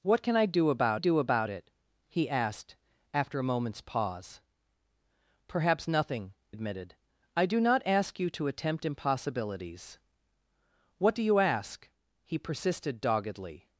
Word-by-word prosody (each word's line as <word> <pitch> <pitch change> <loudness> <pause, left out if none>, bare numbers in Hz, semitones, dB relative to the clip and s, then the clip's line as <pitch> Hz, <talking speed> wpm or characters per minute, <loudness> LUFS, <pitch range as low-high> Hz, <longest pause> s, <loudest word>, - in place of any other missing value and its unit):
"What 215 +5 +4
can 235 -1 +1
I 220 -1 +6
do 170 -5 +3
about 120 -6 +2
do 170 +3 +3
about 115 -6 +2
it?" 100 - -10 0.4
he 165 -3 -1
asked, 115 -7 -2 0.4
after 145 -1 -1
a - - -1
moment's 120 -4 -2
pause. 95 -6 -5 1.1
"Perhaps 165 -1 +1
nothing," 135 - -1 0.2
admitted. 100 -4 -8 0.4
"I 175 +2 +5
do 225 +5 +1
not 245 +3 +5
ask 195 0 +2
you 180 -1 0
to 155 -3 -4
attempt 155 +3 -3
impossibilities." 115 - -4 1.0
"What 210 +5 +4
do 230 - -1
you 210 -2 +5
ask?" 120 - 0 0.3
he 160 - -4
persisted 155 -5 -3
doggedly. 100 -7 -3
140 Hz, 140 wpm, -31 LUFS, 110-175 Hz, 1.1 s, I